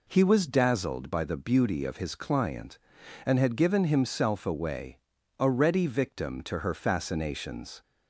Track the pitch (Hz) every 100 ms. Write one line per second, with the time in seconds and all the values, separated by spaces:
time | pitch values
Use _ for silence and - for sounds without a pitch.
0 | _ 185 190 214 160 131 123 117 90 65
1 | 65 82 76 76 71 127 120 76 67 -
2 | 87 - - 143 95 60 57 - _ _
3 | - - - 131 131 117 175 202 175 143
4 | 127 - 120 101 95 76 80 65 65 -
5 | _ _ _ - 135 123 151 185 170 117
6 | 131 - 73 65 - 87 90 82 117 90
7 | - 82 78 67 - 60 62 - _ _